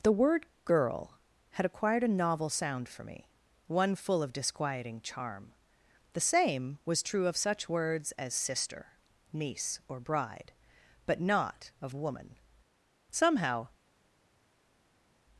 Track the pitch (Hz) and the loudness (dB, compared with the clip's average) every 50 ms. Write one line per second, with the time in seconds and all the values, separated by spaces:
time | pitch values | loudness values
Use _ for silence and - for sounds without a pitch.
0 | - 220 214 196 254 294 330 330 - _ _ _ _ - 170 156 131 113 - - | 6 6 6 6 6 6 4 2 0 _ _ _ _ 4 6 6 6 4 0 -4
1 | - - - _ _ _ _ _ _ _ - - 185 180 - - - 214 226 240 | -6 -10 -16 _ _ _ _ _ _ _ -2 -2 -2 -2 0 0 2 2 4 4
2 | 247 233 202 185 175 170 165 156 160 147 - - 175 147 135 127 123 - - - | 4 2 4 4 4 2 2 2 0 -2 -2 -2 -2 -2 -2 -4 -6 -8 -10 -14
3 | 110 107 - - - _ _ _ _ _ _ _ _ - 160 180 190 196 196 - | -14 -14 -14 -16 -18 _ _ _ _ _ _ _ _ -2 2 2 4 4 2 -2
4 | - - 190 170 151 131 120 139 135 - - - 151 143 135 127 120 117 113 113 | 0 0 2 2 2 -2 -4 -4 -4 -4 -2 -2 -2 -2 -2 -4 -6 -8 -10 -10
5 | - - - 131 127 117 101 98 104 113 - _ _ _ _ _ _ _ _ _ | -10 -10 -8 -6 -8 -8 -8 -10 -14 -20 -20 _ _ _ _ _ _ _ _ _
6 | _ _ _ 175 - - - 349 370 247 147 127 127 127 147 - _ 170 165 - | _ _ _ -2 0 4 4 4 4 4 2 -2 -4 -6 -8 -8 _ -2 -2 0
7 | - - - 196 185 175 165 - - 202 208 - - - 170 170 160 160 160 160 | 0 0 0 2 2 2 0 0 0 0 -2 -2 -4 -2 -2 0 0 0 -2 -2
8 | 151 - - - 135 127 - - - - 131 - - - - - - - _ _ | -4 -6 -8 -6 -6 -4 -4 -4 -2 -2 -2 -4 -4 -4 -8 -14 -14 -18 _ _
9 | _ _ _ _ _ _ - 151 151 135 117 - - - - - _ - 135 127 | _ _ _ _ _ _ -6 -6 -4 -4 -4 -6 -6 -6 -6 -8 _ -12 -12 -10
10 | 123 - 156 147 131 110 95 - - - _ _ _ _ _ - - _ - _ | -4 -2 -2 -2 -2 -4 -8 -16 -18 -20 _ _ _ _ _ -20 -20 _ -20 _
11 | _ - 151 - 170 190 208 190 139 98 - - - - _ _ - 135 131 139 | _ -2 -2 0 2 2 2 2 2 -2 -6 -12 -20 -20 _ _ -12 -10 -8 -6
12 | 151 151 127 113 - - - - - _ _ - _ _ _ _ _ _ _ _ | -6 -6 -6 -6 -12 -18 -20 -20 -20 _ _ -20 _ _ _ _ _ _ _ _
13 | _ _ - - 320 339 320 220 170 131 120 117 113 - _ _ _ _ _ _ | _ _ 0 2 4 4 4 4 2 0 -2 -2 -4 -8 _ _ _ _ _ _
14 | _ _ _ _ _ _ _ _ _ _ _ _ _ _ _ _ _ _ _ _ | _ _ _ _ _ _ _ _ _ _ _ _ _ _ _ _ _ _ _ _
15 | _ _ _ _ _ _ _ | _ _ _ _ _ _ _